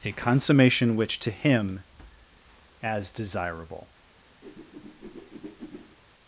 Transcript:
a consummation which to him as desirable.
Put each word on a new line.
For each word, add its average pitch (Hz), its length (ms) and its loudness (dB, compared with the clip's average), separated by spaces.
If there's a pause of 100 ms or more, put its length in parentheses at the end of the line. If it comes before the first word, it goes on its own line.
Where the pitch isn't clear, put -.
a 107 80 -4
consummation 127 840 4
which 110 240 -2
to 117 120 -2
him 101 480 0 (1040)
as 107 280 -4
desirable. 85 760 -8 (2500)